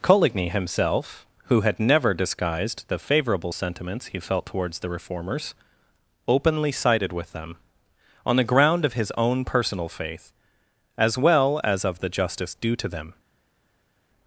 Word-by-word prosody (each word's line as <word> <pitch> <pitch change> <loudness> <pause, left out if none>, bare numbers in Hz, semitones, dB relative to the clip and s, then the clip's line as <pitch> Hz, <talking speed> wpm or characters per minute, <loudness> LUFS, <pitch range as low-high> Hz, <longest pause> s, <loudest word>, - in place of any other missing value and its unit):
Coligny 170 - +4
himself, 90 -2 -2 0.2
who 115 -3 +4
had 105 -3 +1
never 120 -2 +4
disguised 90 +3 -3
the - - -2
favorable 110 - +1
sentiments 90 0 -6
he - - -7
felt - - -3
towards 90 -3 -5
the 90 - -6
Reformers, 90 - -6 0.7
openly 150 +4 +3
sided 115 -7 +2
with 85 0 -7
them 80 +1 -10 0.7
on 120 - +2
the 130 - +5
ground 145 +7 +5
of 125 - -3
his 110 -4 -2
own 125 +3 +1
personal 105 -10 -1
faith, - - -9 0.6
as 115 +3 +2
well 150 -1 +5
as 100 -2 +1
of 90 -2 -2
the 95 - -3
justice 90 -1 -3
due 115 0 -2
to - - -4
them. 80 -2 -10
110 Hz, 145 wpm, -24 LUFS, 90-130 Hz, 0.7 s, the